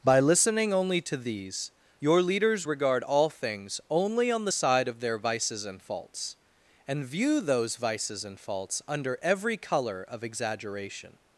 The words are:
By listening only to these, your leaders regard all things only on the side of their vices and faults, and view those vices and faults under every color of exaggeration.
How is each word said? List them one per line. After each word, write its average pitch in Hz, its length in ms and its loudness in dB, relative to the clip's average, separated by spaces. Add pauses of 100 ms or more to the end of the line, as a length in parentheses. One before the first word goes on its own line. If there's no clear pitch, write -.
By 135 160 8
listening 208 540 4
only 185 280 2
to - 140 -6
these, 107 560 -6 (280)
your 165 240 6
leaders 196 460 2
regard 139 360 2
all 147 280 4
things 101 580 -6
only 220 420 2
on 226 140 0
the 196 80 0
side 127 380 2
of 117 140 -6
their 113 180 -2
vices 113 460 -2
and 95 140 -10
faults, - 560 -10 (520)
and 139 180 -4
view 247 340 0
those 123 360 0
vices 110 500 -4
and 98 140 -12
faults 95 480 -6
under 139 340 -4
every 196 340 0
color 120 460 -2
of 113 220 -12
exaggeration. 104 960 -8 (180)